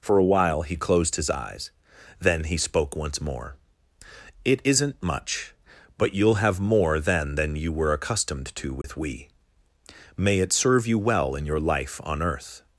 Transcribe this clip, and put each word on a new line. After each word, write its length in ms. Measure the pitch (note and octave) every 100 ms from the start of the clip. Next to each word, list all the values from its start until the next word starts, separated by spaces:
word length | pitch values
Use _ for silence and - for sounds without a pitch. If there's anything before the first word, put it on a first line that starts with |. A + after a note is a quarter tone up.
For 160 | - G2+
a 60 |
while 400 | F#2 G2 F2 D2+
he 120 | D2+
closed 400 | D2 - F2 E2+
his 140 | - D2
eyes; 400 | C#2+ G#1 G1+ - _ _ - - -
then 260 | F2+ E2
he 120 | D#2+ E2
spoke 380 | - E2 D2
once 260 | D#2+ D2+ -
more: 340 | D2 B1 B1 C2+ _ _ _ _ - - - -
"It 200 | A#2+ C3
isn't 380 | C#3 C3+ C#3+ -
much; 520 | F2 D2 - - - _ _ - - -
but 160 | G#2
you'll 260 | F#2+ G#2+ G#2+
have 180 | G#2+ F#2
more 440 | G2+ A2 E2 D#2
then 340 | D#2 F2 C#2+ C#2+
than 220 | D2+ D2+
you 160 | D#2+
were 180 | D#2 D#2
accustomed 640 | D2+ - G#2+ - C#2 C2+ -
to 160 | C#2
with 240 | C2 - -
we. 320 | D2+ C2 - _ _ _ _ _ - - - -
May 240 | G2 G2
it 140 | F#2
serve 340 | - C3 B2+ A2+
you 100 | A2+
well 380 | G#2+ G#2 C2+ C#2
in 80 |
your 160 | D2 D2+
life 400 | D#2+ D2 C2+ - D#2
on 160 | D2+
earth!" 400 | E2+ C#2+ - - _